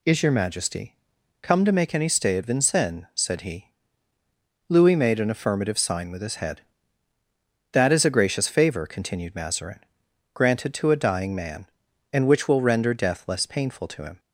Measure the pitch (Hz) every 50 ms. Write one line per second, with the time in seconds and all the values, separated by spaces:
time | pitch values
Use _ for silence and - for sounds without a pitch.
0 | _ 160 160 - - 151 135 113 92 90 - 90 - - - - 104 117 _ _
1 | _ _ _ _ _ _ _ _ - - 175 185 196 208 196 180 170 - - 156
2 | 156 160 - - - 107 92 95 92 120 120 135 139 - - 185 131 87 85 87
3 | 87 _ _ - - - 92 82 - 95 82 92 _ _ _ _ _ _ _ _
4 | _ _ _ _ _ _ _ _ _ _ _ _ _ _ 170 170 175 180 180 160
5 | 131 117 113 107 107 107 110 - - 110 101 98 101 104 107 - - - 95 85
6 | 87 87 90 92 104 107 - - - 80 73 - _ _ _ _ _ _ _ _
7 | _ _ _ _ _ _ _ _ _ _ _ _ _ _ - 131 127 135 156 156
8 | - 156 131 120 101 95 - - - - - 151 156 165 117 87 78 - - -
9 | 98 - - 90 87 87 - 87 80 78 - - 80 87 - - _ _ _ _
10 | _ _ _ _ _ _ _ - 131 123 127 123 - 139 - - - 156 151 143
11 | 127 110 95 92 95 98 98 92 85 80 76 80 95 _ _ _ _ _ _ _
12 | _ _ - 139 131 131 147 143 - - 139 135 127 120 117 113 113 120 120 117
13 | 101 90 90 - - - 92 - - - - 143 139 131 - - 90 82 - -
14 | 76 76 85 _ _ _